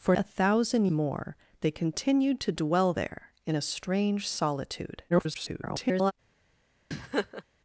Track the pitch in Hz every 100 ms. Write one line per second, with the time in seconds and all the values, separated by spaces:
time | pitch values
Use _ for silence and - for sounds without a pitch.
0 | - 180 190 - 190 214 233 233 196 151
1 | 147 - - - _ _ 160 - 165 -
2 | - 277 269 254 - 165 151 175 185 160
3 | - - - _ - 156 - - - 190
4 | 208 202 202 - 156 139 - - - -
5 | _ 175 156 - - - - - - 185
6 | 190 - _ _ _ _ _ _ _ -
7 | - - 196 - _ _